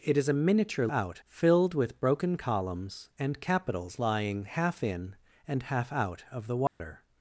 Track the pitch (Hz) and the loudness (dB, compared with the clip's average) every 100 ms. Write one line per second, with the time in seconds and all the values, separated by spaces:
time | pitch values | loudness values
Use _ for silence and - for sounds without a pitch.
0 | - 143 139 143 165 208 208 - 117 139 | 2 2 2 2 4 4 2 0 0 0
1 | 92 - - - 170 175 180 160 117 - | -2 -8 -20 2 6 6 4 2 -2 0
2 | 131 143 180 175 - 104 92 90 95 - | 2 2 0 -2 0 0 -2 -4 -8 -12
3 | - - 139 139 - 185 156 92 87 - | -20 -6 -4 -4 -2 -2 0 -4 -6 -2
4 | 117 107 104 101 101 - 170 - 117 87 | 0 0 0 -4 -4 -2 -2 0 -4 -2
5 | 92 98 _ _ - 135 - 131 120 147 | -8 -14 _ _ -4 -4 -2 -4 -2 -2
6 | 101 85 - 123 110 123 135 _ 78 76 | -4 -6 -10 -10 -6 -2 -2 _ -14 -14
7 | _ _ | _ _